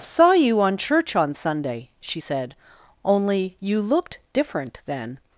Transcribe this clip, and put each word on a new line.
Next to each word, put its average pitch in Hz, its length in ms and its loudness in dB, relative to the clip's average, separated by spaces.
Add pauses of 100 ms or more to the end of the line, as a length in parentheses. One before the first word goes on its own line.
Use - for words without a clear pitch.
"Saw 339 320 4
you 247 280 4
on 196 160 2
church 320 380 0
on 151 200 2
Sunday," 139 640 -6
she - 200 -10
said; 135 380 -6 (500)
"only 196 540 0
you 208 220 -2
looked 254 380 -2 (140)
different 151 540 -4
then. 131 320 -8 (200)